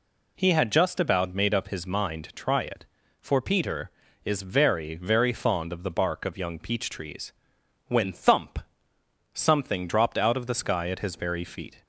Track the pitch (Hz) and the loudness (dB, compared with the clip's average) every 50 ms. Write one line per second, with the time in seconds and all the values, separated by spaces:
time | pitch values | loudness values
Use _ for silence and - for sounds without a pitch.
0 | _ _ _ _ _ _ _ - 185 185 170 160 127 107 - 151 180 180 - - | _ _ _ _ _ _ _ 2 2 4 4 4 2 4 4 4 4 4 2 -2
1 | 165 127 101 90 92 90 92 95 101 101 101 98 - - 101 90 82 92 95 104 | 2 2 4 2 2 0 0 0 2 4 2 2 0 0 -6 -6 -4 -2 0 0
2 | 104 85 80 80 78 - - - - - 135 135 85 - - - - _ _ _ | 0 -2 -4 -6 -8 -10 -14 -6 -2 0 0 0 -2 -4 -10 -14 -16 _ _ _
3 | _ _ _ _ _ - 143 131 - - 202 196 139 104 82 73 76 - _ _ | _ _ _ _ _ 0 0 0 2 0 0 0 0 -2 -4 -4 -6 -10 _ _
4 | _ _ _ _ _ - 104 95 98 92 98 135 151 135 98 82 78 78 80 85 | _ _ _ _ _ -4 -4 -4 -6 -2 2 2 4 4 2 0 -4 -6 -8 -8
5 | 90 92 110 113 123 123 117 - - 120 101 87 80 85 87 87 87 98 85 - | 0 2 2 4 4 2 -2 0 0 0 0 0 -2 -6 -8 -6 -6 -4 0 0
6 | 95 87 80 - - 95 87 95 90 85 85 80 - - 117 113 - - - - | 0 0 0 -4 -6 -8 -6 -4 -6 -6 -6 -8 -6 -4 -4 -4 -4 -8 -8 -10
7 | 80 78 - - - - _ _ _ _ _ _ _ _ _ _ _ _ 120 120 | -12 -12 -12 -14 -14 -16 _ _ _ _ _ _ _ _ _ _ _ _ 0 2
8 | 104 95 90 - - 240 220 120 78 - _ - - _ _ _ _ _ _ _ | 2 0 -6 2 4 4 4 4 2 -8 _ -12 -12 _ _ _ _ _ _ _
9 | _ _ _ _ _ _ _ - - - 156 147 135 - 104 92 90 85 - 107 | _ _ _ _ _ _ _ -2 2 4 4 4 2 -2 -4 -4 -2 0 2 2
10 | 117 117 - 104 101 113 120 131 123 117 120 - - - 95 87 85 90 92 - | 2 2 2 0 2 2 2 0 -2 -4 -4 -4 -2 -2 -2 0 0 -2 -4 -4
11 | - 95 90 - 90 87 87 87 87 - - - 78 - - - _ | -4 -6 -6 -4 -4 -4 -2 -4 -6 -8 -8 -12 -12 -12 -14 -20 _